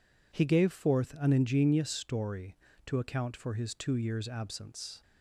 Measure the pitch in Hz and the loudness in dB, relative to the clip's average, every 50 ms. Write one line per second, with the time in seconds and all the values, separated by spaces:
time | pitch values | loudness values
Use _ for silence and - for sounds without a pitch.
0 | _ _ _ _ _ _ - - 160 139 160 165 185 185 - - - 156 135 127 | _ _ _ _ _ _ -2 0 2 4 6 4 4 4 0 0 2 2 4 4
1 | 127 - - 156 143 139 139 131 131 117 131 139 143 147 151 156 151 - - - | 2 -2 -4 0 2 4 6 6 4 4 4 4 4 4 4 2 0 -2 -6 -8
2 | - - 123 113 107 104 101 95 92 95 - _ _ _ _ _ _ - - 127 | -6 -6 -4 -4 -4 -4 -6 -8 -10 -12 -16 _ _ _ _ _ _ -4 -4 -4
3 | 120 - - 131 123 123 120 - - 123 110 113 120 110 - _ - 143 131 120 | -4 -4 -4 -4 -4 -4 -8 -8 -8 -6 -4 -4 -4 -6 -8 _ -4 -2 -2 0
4 | 113 113 113 113 107 113 123 117 113 104 - - 104 101 - - - - - - | 0 -2 -2 -4 -6 -6 -6 -8 -8 -8 -10 -12 -14 -14 -14 -14 -14 -14 -14 -18
5 | _ _ _ _ | _ _ _ _